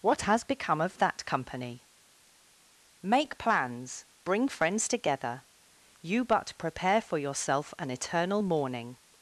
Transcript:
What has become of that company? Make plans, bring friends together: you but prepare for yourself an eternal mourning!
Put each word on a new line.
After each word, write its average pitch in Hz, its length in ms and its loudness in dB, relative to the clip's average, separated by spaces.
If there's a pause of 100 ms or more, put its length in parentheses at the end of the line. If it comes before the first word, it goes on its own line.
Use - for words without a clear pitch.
What 247 200 4
has 208 220 4
become 160 380 0
of 180 160 0
that - 280 0
company? 123 600 -4 (1160)
Make 240 340 2
plans, 131 680 -2 (180)
bring 208 240 2
friends 196 420 0
together: 135 560 -2 (580)
you 214 220 0
but - 340 0
prepare 185 440 0
for - 160 -4
yourself 139 600 -2
an 139 120 -6
eternal 180 520 0
mourning! 131 580 -2 (240)